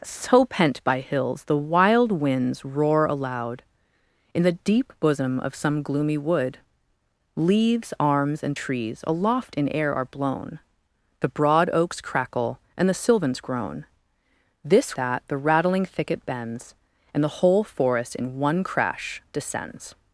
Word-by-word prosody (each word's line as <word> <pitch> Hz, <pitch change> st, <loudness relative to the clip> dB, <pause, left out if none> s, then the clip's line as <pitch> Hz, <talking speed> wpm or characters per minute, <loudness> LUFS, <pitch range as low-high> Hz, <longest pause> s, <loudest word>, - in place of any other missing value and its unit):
So 255 Hz, 0 st, +4 dB
pent 165 Hz, -, +1 dB
by 130 Hz, 0 st, +1 dB
hills, 130 Hz, -1 st, -3 dB
the 150 Hz, -, +1 dB
wild 190 Hz, +10 st, +5 dB
winds 135 Hz, -7 st, -1 dB
roar 150 Hz, +3 st, +2 dB
aloud 125 Hz, -5 st, -4 dB, 0.7 s
In 170 Hz, -, +1 dB
the 180 Hz, 0 st, +4 dB
deep 210 Hz, +9 st, 0 dB
bosom 135 Hz, -5 st, +1 dB
of 135 Hz, +1 st, -5 dB
some 150 Hz, +1 st, -1 dB
gloomy 150 Hz, +2 st, -1 dB
wood; 150 Hz, -3 st, -1 dB, 0.8 s
Leaves, 225 Hz, +6 st, +2 dB
arms, 145 Hz, +1 st, +2 dB
and 145 Hz, 0 st, -4 dB
trees, 120 Hz, -5 st, -5 dB
aloft 210 Hz, -, -1 dB
in 145 Hz, -1 st, +1 dB
air 145 Hz, 0 st, -1 dB
are 130 Hz, -1 st, -2 dB
blown, 135 Hz, +1 st, -6 dB, 0.6 s
The -, -, 0 dB
broad 150 Hz, +5 st, +3 dB
oaks 165 Hz, +1 st, 0 dB
crackle, 125 Hz, -1 st, -3 dB, 0.2 s
and 180 Hz, +2 st, +3 dB
the 185 Hz, -, 0 dB
Sylvans 170 Hz, -, +2 dB
groan; 120 Hz, -6 st, -6 dB, 0.8 s
This -, -, +4 dB
that, 125 Hz, -1 st, -2 dB
the 145 Hz, -, -3 dB
rattling 175 Hz, +6 st, +3 dB
thicket 165 Hz, -1 st, -5 dB
bends, 115 Hz, -1 st, -8 dB, 0.4 s
And 145 Hz, +1 st, +2 dB
the 150 Hz, -, -5 dB
whole 185 Hz, +3 st, +5 dB
forest 125 Hz, -, -1 dB
in 130 Hz, +2 st, -6 dB
one 150 Hz, +6 st, +1 dB
crash -, -, -3 dB
descends. -, -, -7 dB
145 Hz, 145 wpm, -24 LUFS, 130-175 Hz, 0.8 s, wild